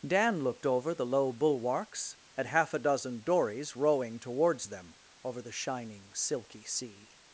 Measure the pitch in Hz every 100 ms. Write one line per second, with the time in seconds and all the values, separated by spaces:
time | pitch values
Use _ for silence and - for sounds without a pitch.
0 | 143 185 233 185 131 113 143 127 139 170
1 | 123 135 135 117 151 135 120 135 220 -
2 | - - - - 120 156 151 151 143 135
3 | 131 120 107 180 120 110 147 123 147 143
4 | 120 117 127 123 170 143 101 98 90 -
5 | - - 131 123 117 - - 127 113 104
6 | 95 - - 135 107 110 104 - 123 101
7 | 107 - -